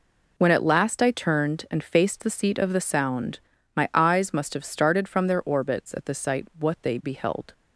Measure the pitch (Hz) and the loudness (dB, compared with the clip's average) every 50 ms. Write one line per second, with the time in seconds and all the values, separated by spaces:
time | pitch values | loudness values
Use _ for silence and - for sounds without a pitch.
0 | _ _ _ _ _ _ _ _ 180 175 170 - - 160 151 165 196 226 - - | _ _ _ _ _ _ _ _ 4 4 4 4 4 4 4 4 2 0 0 2
1 | 240 247 240 - - 170 156 151 147 147 151 160 - - - 160 - - - 165 | 2 2 0 0 0 0 2 2 2 0 -2 -6 -8 -6 -6 -6 -6 2 2 4
2 | 180 196 - _ - 220 - - - 202 202 - 196 185 185 185 - - - 147 | 4 4 -2 _ -6 -6 -4 -2 -2 -2 0 0 -2 0 0 -2 -2 0 -2 0
3 | 139 135 127 127 120 - - - _ _ _ _ _ _ _ 156 143 - - - | 0 0 -2 -4 -4 -6 -8 -12 _ _ _ _ _ _ _ -2 -2 2 2 4
4 | 160 170 175 185 196 - - 143 147 - - 139 - - - - 151 156 170 196 | 4 4 4 2 0 0 -4 -4 -4 -4 -8 -8 -8 -8 -2 2 2 2 2 0
5 | 196 - - 190 185 185 185 180 - - 147 139 131 135 123 - _ - - - | -2 -2 -2 -2 0 2 0 -2 0 -2 -2 -2 0 -2 -4 -4 _ -8 -12 -10
6 | - - 139 - - 143 135 131 - _ _ 160 151 156 165 _ - - 117 123 | -8 -8 -8 -6 -4 -4 -4 -4 -6 _ _ -4 -2 -2 -2 _ -4 -4 -4 -4
7 | - - - - - 101 71 - - - - _ _ _ _ | -6 -8 -8 -4 -4 -4 -4 -6 -10 -14 -20 _ _ _ _